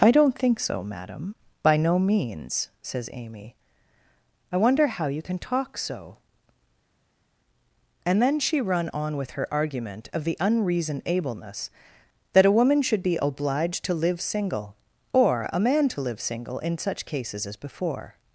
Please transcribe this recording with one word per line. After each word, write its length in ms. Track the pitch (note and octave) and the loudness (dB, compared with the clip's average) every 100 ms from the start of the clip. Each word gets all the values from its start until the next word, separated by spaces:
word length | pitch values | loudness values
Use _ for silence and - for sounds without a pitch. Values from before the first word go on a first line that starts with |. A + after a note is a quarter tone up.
'I 80 | A3 | 8
don't 280 | C4+ D4 - | 8 4 4
think 200 | B3+ A3+ | 0 0
so, 240 | - G2 | -2 -4
madam, 520 | G2+ F#2 F#2 G#2+ F3 - _ _ | -4 -8 -10 -10 -10 -12 _ _
by 160 | D#3 D#3 | 2 4
no 220 | D#3+ F3+ | 2 2
means', 680 | F#3+ G#3+ B2 E2 B1 - - _ | 2 0 0 -6 -6 -6 -8 _
says 260 | - B2+ A#2 | -8 -8 -8
Amy. 420 | - A#2 A2 A2 _ _ _ _ _ _ _ _ _ _ | -12 -12 -14 -16 _ _ _ _ _ _ _ _ _ _
'I 60 | F3+ | 2
wonder 300 | A3 C4+ D4 | 4 4 2
how 180 | G#3 | 0
you 160 | D3+ C#3+ | -2 -2
can 160 | - F3+ | -4 -6
talk 400 | - B3+ C4 - | -2 -4 -4 -8
so'; 400 | - A#2 E2+ G#2+ _ _ _ _ _ _ _ _ _ _ _ _ _ _ _ _ _ _ F3 | -8 -8 -10 -18 _ _ _ _ _ _ _ _ _ _ _ _ _ _ _ _ _ _ 0
and 140 | G3 | 2
then 200 | B3+ D4+ | 2 2
she 200 | - D4 | 0 -2
run 300 | G3+ F3+ E3+ | 0 0 -2
on 240 | D3 D3+ D3 | -4 -2 -4
with 160 | C3+ | -4
her 140 | - - | -4 -2
argument 580 | D3 D3+ C3+ A2+ G2 - | -2 -2 -2 -6 -8 -6
of 120 | E3+ | -4
the 120 | D3 - | -4 0
unreason 640 | G3 A#3 G3 F3 D#3 C#3+ - | 0 2 2 0 -2 -4 -2
ableness 640 | F3+ D3 G#2+ G#2 - - _ - - _ _ _ | -2 -2 -6 -10 -10 -12 _ -20 -20 _ _ _
that 140 | F#3+ F#3+ | 6 6
a 60 | |
woman 300 | G#3 B3+ D4 | 6 4 4
should 220 | C4 G3+ | 2 0
be 120 | F3+ E3+ | 0 0
obliged 640 | D3 C3+ C#3+ C#3 E3+ E3+ | 0 0 -2 0 -2 -4
to 100 | - | -4
live 260 | E3+ E3 F3 | 0 0 -2
single, 540 | - G#3 G3 A#2+ G2+ - _ _ _ | -4 -4 -2 -4 -6 -16 _ _ _
or 360 | B3+ G#3+ A#2+ A2+ | 4 4 2 0
a 80 | F3+ | 2
man 280 | A3 D4+ C#4+ | 2 4 2
to 100 | - | 0
live 200 | C3 A2 | -4 -4
single, 380 | - A#2 A#2+ B2 | -6 -6 -6 -4
in 200 | - E3+ | -4 -2
such 280 | G3+ - - | -4 -6 -4
cases 400 | C#3+ A#2 G#2 G2+ | -6 -4 -6 -8
as 100 | G#2 | -8
before. 600 | C#3+ - F3+ C3 - _ _ | -12 -4 -4 -4 -10 _ _